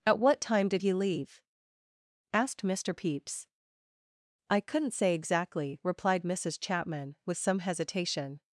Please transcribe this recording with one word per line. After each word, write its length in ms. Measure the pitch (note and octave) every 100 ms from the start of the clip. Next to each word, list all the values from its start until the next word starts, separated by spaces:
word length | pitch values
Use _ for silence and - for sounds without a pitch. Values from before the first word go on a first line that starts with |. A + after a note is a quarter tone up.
"'At 160 | - G#3+
what 220 | B3 D4
time 260 | - A3 G3
did 140 | F#3+
he 140 | G3
leave?' 480 | F#3 G3 D#3+ C#3 - _ _ _ _ _ _ _ _ _
asked 320 | G#3 C4 -
Mister 300 | F#3+ F#3+ -
Pepys. 540 | E3+ E3+ C#3+ - - - _ _ _ _ _ _ _ _ _ _
"'I 100 | G3+
couldn't 320 | - D#4 C#4+
say 200 | - F#3+
exactly,' 640 | E3 D#3+ E3+ F3+ E3+ C#3+ C#3
replied 400 | F3+ F3 G3 F#3
Missus 340 | F3 F#3 E3+ -
Chapman 580 | - F3+ E3 D3 C#3 - -
with 120 | F3
some 220 | - F#3+
hesitation. 800 | F#3 E3 D#3+ F#3+ F3 - C#3 C#3+ _